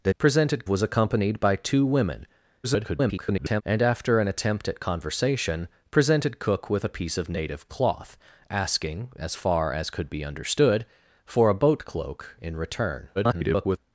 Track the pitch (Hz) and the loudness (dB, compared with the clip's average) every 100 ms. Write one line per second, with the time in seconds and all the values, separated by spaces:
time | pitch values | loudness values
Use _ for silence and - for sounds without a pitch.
0 | 98 92 147 143 151 131 95 95 107 120 | 0 4 4 4 2 0 0 0 2 2
1 | 110 110 101 107 101 98 - 139 135 139 | 2 2 0 2 2 2 2 2 4 2
2 | 95 60 - _ _ _ 120 107 110 - | 0 -4 -12 _ _ _ -2 -2 -2 -2
3 | 127 95 - 98 - 107 - 107 120 120 | 0 0 -2 -2 0 -2 0 2 2 2
4 | - 113 101 - 110 107 - - - 85 | 0 2 2 -2 -2 -2 -4 -6 -4 -4
5 | 76 - 127 135 - 82 85 _ _ 151 | -4 -2 -2 0 -2 -4 -6 _ _ 2
6 | 139 151 143 - - 98 - 104 110 - | 4 2 0 -2 -2 -2 0 -2 -2 -4
7 | 85 95 85 82 78 73 - - 123 - | -4 -4 -4 -4 -4 -8 -12 0 0 0
8 | - - - - _ 98 95 - 78 82 | -10 -20 -20 -20 _ -4 -2 -2 -2 -6
9 | 123 - 80 - 95 82 80 73 78 - | -10 -8 -8 -2 0 2 0 -2 -4 -6
10 | 78 73 73 73 73 - 143 107 - _ | -6 -6 -6 -8 -4 4 4 4 -2 _
11 | _ _ - 123 113 98 147 156 - 82 | _ _ -4 4 4 6 4 2 -2 -8
12 | 69 69 - - 85 80 80 - 104 67 | -8 -10 -14 -12 -10 -6 -6 -4 -4 -4
13 | - 95 110 95 - 98 95 95 _ | -6 -2 0 0 0 0 0 -2 _